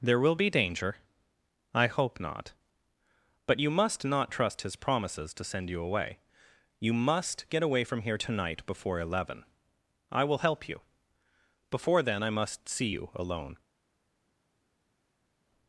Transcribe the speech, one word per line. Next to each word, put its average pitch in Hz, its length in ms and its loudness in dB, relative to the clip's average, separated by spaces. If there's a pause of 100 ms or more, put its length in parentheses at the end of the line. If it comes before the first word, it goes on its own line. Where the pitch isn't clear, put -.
"There 120 160 6
will 151 140 6
be 202 160 2
danger?" 95 480 0 (760)
"I 120 100 6
hope 123 340 0
not. - 340 -8 (920)
But 131 140 4
you 147 100 2
must 196 340 2
not 139 280 0
trust - 320 0
his 98 120 -6
promises 98 600 -2
to - 80 -8
send 92 260 -4
you 87 100 -4
away. 87 420 -2 (580)
You 110 120 2
must 139 600 0
get 160 100 0
away 135 220 2
from 117 200 -4
here 107 160 -2
tonight 92 480 -4
before 92 360 -4
eleven. 82 440 -4 (680)
I 123 100 2
will 143 160 2
help 160 300 0
you. - 140 -10 (880)
Before 165 320 2
then 104 180 2
I 110 80 0
must 107 380 -2
see 120 220 -2
you - 280 -4
alone. 90 420 -4 (2000)